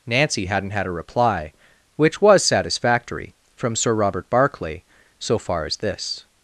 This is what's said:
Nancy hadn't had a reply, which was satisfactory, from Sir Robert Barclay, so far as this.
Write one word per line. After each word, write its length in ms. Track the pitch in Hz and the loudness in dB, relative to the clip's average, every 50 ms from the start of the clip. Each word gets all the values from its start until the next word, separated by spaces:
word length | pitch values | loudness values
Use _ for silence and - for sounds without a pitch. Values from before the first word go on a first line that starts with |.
| _ | _
Nancy 420 | 117 117 127 151 156 - 117 98 | 0 0 2 2 0 0 -4 -4
hadn't 240 | 90 104 95 98 98 | -2 -2 -2 -2 -4
had 160 | 101 101 92 | -4 -4 -4
a 40 | 95 | -4
reply, 600 | 87 82 80 - - 120 123 117 101 82 76 76 _ _ _ _ _ _ _ _ _ | -6 -8 -8 -4 0 2 2 2 2 -2 -6 -10 _ _ _ _ _ _ _ _ _
which 260 | - 151 156 - - | 0 0 0 2 4
was 220 | 196 208 202 170 - | 6 8 8 8 6
satisfactory, 880 | - 123 101 87 85 - - - 120 120 120 - - 82 - - 90 _ _ _ _ _ | 2 2 0 0 -2 -6 -2 0 0 0 0 -2 -6 -10 -10 -10 -14 _ _ _ _ _
from 200 | - - 120 113 | -6 -4 -4 -2
Sir 180 | - - 127 113 | -2 0 0 0
Robert 360 | 107 104 98 95 92 85 _ | 2 0 0 0 -4 -6 _
Barclay, 540 | - 123 135 135 - - 90 80 78 85 _ _ _ _ _ _ _ _ | 2 2 2 2 0 -6 -8 -8 -8 -10 _ _ _ _ _ _ _ _
so 180 | - - 120 | -2 -2 -2
far 280 | 104 - - 90 82 76 | -2 0 -2 -4 -2 -2
as 140 | 76 - - | -4 -6 -4
this. 460 | - 104 87 - - - - - - _ _ _ | -4 -6 -6 -6 -8 -10 -10 -10 -14 _ _ _